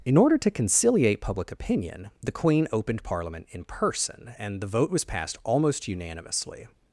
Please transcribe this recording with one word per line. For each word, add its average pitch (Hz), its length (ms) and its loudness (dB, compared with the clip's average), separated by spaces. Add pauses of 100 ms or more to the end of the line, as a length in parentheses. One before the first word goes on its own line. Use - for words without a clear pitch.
In 131 140 4
order 294 180 8
to 247 140 2
conciliate 135 720 4
public 95 300 -4
opinion, 95 580 -4 (140)
the - 80 -4
Queen 156 400 2
opened 110 320 -2
Parliament 85 480 -6
in 90 120 -12
person, - 720 -4
and 101 240 -6
the 101 60 -4
vote 120 240 2
was 185 120 0
passed 82 400 -6
almost 139 460 0
unanimously. 85 760 -8 (260)